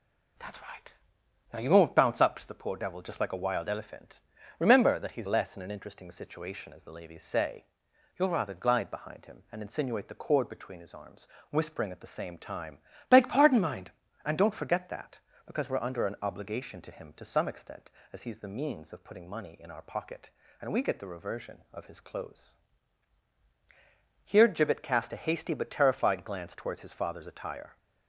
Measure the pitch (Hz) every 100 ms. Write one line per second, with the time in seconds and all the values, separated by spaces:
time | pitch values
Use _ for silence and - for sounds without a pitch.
0 | _ _ _ _ - - - - - _
1 | _ _ _ _ _ 110 127 190 156 -
2 | 127 - 131 - - 101 107 95 101 90
3 | 90 - 104 95 95 92 85 104 - -
4 | - - _ _ - - 175 262 170 85
5 | 92 - 98 107 98 107 95 104 101 -
6 | 87 - 95 - 87 95 - 78 80 82
7 | 82 82 - 117 92 53 _ _ _ _
8 | _ - 185 160 101 90 123 120 95 -
9 | - - - 60 _ 110 107 - 131 113
10 | - - - 143 131 - - 90 85 78
11 | 73 - - - - 147 151 - 104 90
12 | 104 - 92 87 - 95 80 71 _ -
13 | - 262 262 262 294 240 170 113 90 _
14 | _ _ - 156 214 - 131 180 - -
15 | - - _ _ - - 123 131 123 123
16 | 101 - 101 98 101 113 - 92 - -
17 | 80 - 110 156 170 - - - - _
18 | - - 120 104 101 104 151 92 82 90
19 | - 98 87 104 92 85 85 78 - 107
20 | - - - _ _ _ 113 196 277 -
21 | 95 85 101 117 - - _ 85 - 82
22 | - 101 - - - - _ _ _ _
23 | _ _ _ _ _ _ _ - _ _
24 | _ _ - 202 226 170 147 143 - 123
25 | - 107 - 165 - 139 113 - 139 127
26 | 107 95 87 98 87 - 98 87 87 -
27 | 87 85 80 - 87 73 - _ _ _